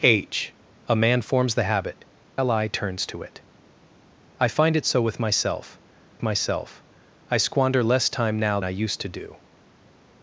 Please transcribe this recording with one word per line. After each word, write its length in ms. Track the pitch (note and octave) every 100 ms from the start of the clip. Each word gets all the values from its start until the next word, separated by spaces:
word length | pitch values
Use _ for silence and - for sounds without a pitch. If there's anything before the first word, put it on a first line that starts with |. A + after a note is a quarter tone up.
H 520 | C3+ G#2+ - - - - - - -
a 80 |
man 260 | A2+ A2+ B2
forms 320 | - B2+ B2+
the 100 | A2+
habit, 420 | G2 G#2+ G2+ - - _ _ -
ally 320 | B2+ A2 G#2+
turns 360 | - G2+ F#2 -
to 140 | F2
it. 200 | F2+ - - - _ _ _ - - - - -
I 80 | B2
find 300 | - D#3 D#3
it 100 | -
so 160 | B2+
with 160 | A2+ -
myself 640 | A2+ - G2+ E2+ - - - - - -
myself. 640 | A2+ G#2 - F2 E2 - - - - _ -
I 100 | A#2+
squander 440 | - C#3 C3 B2+
less 260 | A2+ B2+ -
time 300 | - A2+ G#2+
now 220 | G#2+ G2+
I 60 | F#2
used 320 | F#2+ G#2+ -
to 80 | G2
do." 280 | F2+ F2 - _ _ - _ - - _ -